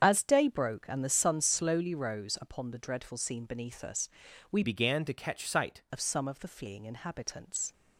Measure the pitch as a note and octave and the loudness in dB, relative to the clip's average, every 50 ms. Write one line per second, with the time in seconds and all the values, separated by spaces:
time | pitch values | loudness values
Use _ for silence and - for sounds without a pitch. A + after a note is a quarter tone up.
0 | D#3 F#3+ G3+ - - - C#4+ C#4 D4 C#4+ - - C3 A2+ A2 - - - C3 C3+ | 8 8 6 6 4 6 6 6 6 4 2 2 0 0 0 -4 -6 -6 -4 -2
1 | C3 C3+ - - - F3 D#3+ D#3 D3+ - - - E3 E3 E3 E3+ F3 F3 F3 D3 | 0 2 2 4 4 4 4 4 2 2 2 2 2 2 2 2 0 -2 -2 -2
2 | C3+ A2+ A2 G#2+ G2+ G#2+ - - - _ - - B2+ A#2+ A#2 A#2+ - - B2+ B2 | -2 -4 -4 -4 -4 -6 -6 -6 -6 _ -8 -8 -6 -6 -8 -8 -6 -6 -6 -6
3 | - - B2+ A#2+ - - C3 A#2 A#2 - B2 A#2+ A#2+ A#2+ - - - - - - | -6 -8 -6 -4 -4 -4 -4 -6 -6 -8 -6 -6 -6 -8 -8 -10 -12 -6 -4 -4
4 | - - _ - - - - - - _ - G#3 G3 A2+ G2+ G2 A2+ B2 C#3 D#3 | -4 -6 _ -20 -20 -20 -20 -20 -8 _ 2 2 2 2 2 4 4 4 4 2
5 | D#3 D3+ C3+ - - D#3+ - - - - - D#3+ B2 - _ - _ _ - - | 0 -2 -6 -4 -4 -6 -6 -4 -6 0 0 0 0 0 _ -16 _ _ -8 -4
6 | - - - D3+ C3+ C#3 C#3 - - - - - - G#2 G2 G#2 G#2+ A2 A#2+ B2 | -4 0 0 0 -2 -2 -6 -8 -12 -12 -10 -10 -10 -8 -8 -8 -10 -10 -10 -8
7 | - F3 - - A#2 - - E2 - - - - - - _ _ _ _ _ | -8 -8 -8 -6 -8 -8 -8 -10 -12 -8 -6 -6 -6 -6 _ _ _ _ _